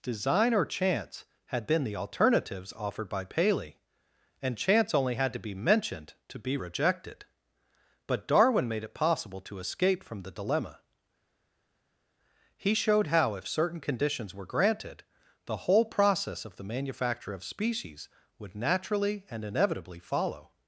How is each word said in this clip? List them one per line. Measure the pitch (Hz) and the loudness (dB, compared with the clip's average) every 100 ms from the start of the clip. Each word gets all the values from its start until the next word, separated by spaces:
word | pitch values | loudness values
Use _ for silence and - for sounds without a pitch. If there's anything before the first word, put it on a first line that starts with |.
Design | - 110 135 170 240 | -4 -2 2 4 4
or | 226 | 4
chance | 151 - 190 131 87 - - _ _ | 0 0 0 0 -4 -14 -20 _ _
had | 127 110 | -4 0
been | 160 | 0
the | 123 | 2
alternatives | 98 101 - 226 220 - 95 95 | -2 -6 4 6 6 2 -10 -10
offered | - 104 - 104 | -4 -4 -4 -4
by | 98 | -4
Paley, | 95 - 196 156 80 - _ _ _ _ _ _ | -2 2 2 2 -2 -14 _ _ _ _ _ _
and | 131 117 | -4 -2
chance | - 220 214 | 4 4 4
only | 147 131 | 2 2
had | 120 135 | 0 -2
to | 104 | -2
be | 104 | -6
mentioned | 95 127 220 - 82 76 - _ | -4 2 2 2 -10 -12 -20 _
to | 120 | -10
be | 131 135 | -6 -4
rejected; | 90 - 156 190 - - - _ _ _ _ _ _ _ - | -6 0 0 0 -10 -18 -20 _ _ _ _ _ _ _ -4
but | 120 - | -4 4
Darwin | 151 254 220 123 | 6 6 4 0
made | 110 | -4
it | 107 | -6
possible | - 160 160 - 95 | -2 0 0 -4 -10
to | - 98 | -8 -8
escape | 92 - 185 190 | -8 0 0 0
from | - 107 | -4 -8
the | 92 | -8
dilemma. | 85 104 151 92 - _ _ _ _ _ _ _ _ _ _ _ _ _ _ _ _ _ _ | -6 -2 -2 -2 -12 _ _ _ _ _ _ _ _ _ _ _ _ _ _ _ _ _ _
He | 196 | 0
showed | 214 - 214 170 | 2 4 4 4
how, | 165 127 98 | 4 4 0
if | - | -4
certain | - 170 170 | 0 0 -2
conditions | - 120 143 - 101 | -4 0 0 -2 -8
were | 98 92 | -8 -4
granted, | 127 196 214 85 - _ _ _ _ | 0 2 0 -8 -14 _ _ _ _
the | - 110 - | -6 -4 4
whole | 202 | 4
process | 226 - 202 190 - 85 107 | 4 4 4 4 -2 -8 -10
of | - | -10
the | |
manufacture | 98 120 139 123 123 117 - | -6 -4 -4 -2 -2 -2 -6
of | 98 | -8
species | - - 220 220 85 73 - _ _ _ | -10 -4 -2 -2 -8 -14 -18 _ _ _
would | 101 104 | -10 -4
naturally | 120 185 - 208 202 208 - | -2 -2 -2 -2 0 -4 -8
and | 113 | -8
inevitably | 107 113 196 120 85 87 | -4 0 0 0 -6 -14
follow. | - 143 180 78 76 _ | -4 -2 -2 -6 -16 _